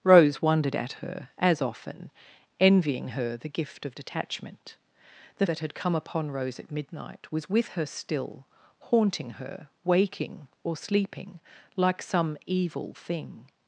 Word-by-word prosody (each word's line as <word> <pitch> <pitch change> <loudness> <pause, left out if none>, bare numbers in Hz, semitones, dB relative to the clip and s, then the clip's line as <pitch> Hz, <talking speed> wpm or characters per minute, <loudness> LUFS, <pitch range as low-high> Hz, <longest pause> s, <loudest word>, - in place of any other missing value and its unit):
Rose 170 -6 +10
wondered 155 -3 +3
at 125 0 -3
her, 185 0 -9
as 175 -4 +4
often, 120 -4 -5 0.5
envying 185 -10 +6
her 120 -1 -3
the 135 +6 -8
gift 150 -1 -6
of 135 - -7
detachment. - - -7 0.6
The 200 - +4
that 165 -3 -1
had 155 -1 -5
come 180 -2 0
upon 160 -1 -2
Rose 130 -2 -4
at - - -13
midnight 150 +1 -8
was 155 +1 -3
with 225 +3 +3
her 160 -4 -3
still, 135 -2 -5 0.3
haunting 205 - +2
her, 135 +3 -11 0.2
waking 185 - +1
or 165 - -2
sleeping, 195 -1 -2 0.4
like 185 0 +2
some 165 -4 0
evil 185 -2 -2
thing. 150 -6 -8
160 Hz, 145 wpm, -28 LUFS, 140-185 Hz, 0.6 s, Rose